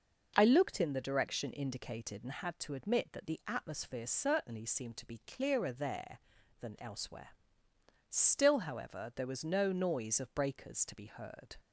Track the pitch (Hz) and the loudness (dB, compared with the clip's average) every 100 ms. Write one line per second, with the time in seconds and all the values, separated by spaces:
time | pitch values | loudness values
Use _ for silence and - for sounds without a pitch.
0 | _ _ _ - 220 285 381 - 160 135 | _ _ _ 6 10 8 6 2 0 2
1 | 131 139 - - 131 - 139 - - 117 | 0 0 0 -2 -4 -2 -4 -4 -6 -6
2 | - 107 120 - 175 - - 135 190 233 | -6 -8 -8 -6 -6 -6 -6 -6 2 2
3 | - - - 160 - 233 - 151 - 120 | 2 -8 -6 -6 -4 -6 -4 -8 -6 -6
4 | 117 - 277 302 - 113 110 - 123 117 | -4 -2 0 0 0 -6 -4 -4 -6 -8
5 | - 117 - - 269 269 156 123 143 104 | -10 -12 -12 -4 0 2 0 -2 -2 -2
6 | - - _ - _ _ 117 104 120 104 | -8 -14 _ -20 _ _ -10 -8 -8 -8
7 | - - - - _ _ _ _ - _ | -8 -10 -16 -20 _ _ _ _ -20 _
8 | _ - - - 285 285 165 120 - 92 | _ 2 2 6 6 6 0 -6 -6 -8
9 | 113 - 127 131 156 190 196 185 185 143 | -6 -4 -2 -2 0 2 2 2 2 2
10 | 110 - 131 - 139 - - 110 - - | 0 -2 -2 0 0 -2 -10 -6 -4 -6
11 | 101 - 104 - - - _ | -12 -10 -12 -12 -14 -18 _